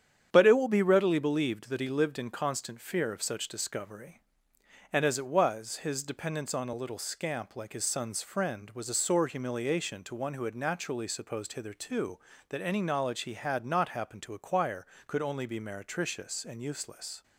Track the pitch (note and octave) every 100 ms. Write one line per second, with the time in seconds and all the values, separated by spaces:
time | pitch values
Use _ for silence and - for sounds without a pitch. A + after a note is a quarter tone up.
0 | _ _ _ F3 G#3 B3+ B3+ G#3 F#3 F#3+
1 | F#3 D#3+ D3 D3+ C#3+ G#2+ A#2+ B2+ C3 C#3
2 | D3+ C3+ A#2+ - D3 C3 - A#2 - F#3
3 | B2+ G2+ - A2+ - A2 - A#2 G2+ G#2+
4 | C#3+ - _ _ _ _ _ - - D3
5 | D3 C3 C3 E3+ D#3 A2 A2+ - D#3+ C#3
6 | C#3 C3 E3 D#3 C#3 C#3 B2+ A#2 B2+ G#2+
7 | - - E3 C3+ G#2 B2+ A2 A#2+ - C3+
8 | A#2 G2+ - - F#3 G#2 G#2 A#2 A2+ A#2+
9 | - F3 D#3+ C#3 B2+ A#2+ B2 E3+ - G2
10 | F#2+ A#2 C#3 C#3 A#2 A2+ D3 F3 - B2
11 | A2 - - A2+ G#2 - G#2+ G2+ - B3
12 | A2+ F2+ - - _ C#3 F3+ G3+ F3 C#3+
13 | C3 A#2+ - G#2+ D3 B2+ A#2+ E3+ F3 B2+
14 | G#2+ G#2 - G#2 - F#3 D#3 F#2+ - -
15 | - D3 D3 C#3+ B2 A2+ G#2+ G2 - -
16 | E3+ - G2 - B2 A#2 C3 C#3+ - -
17 | - - _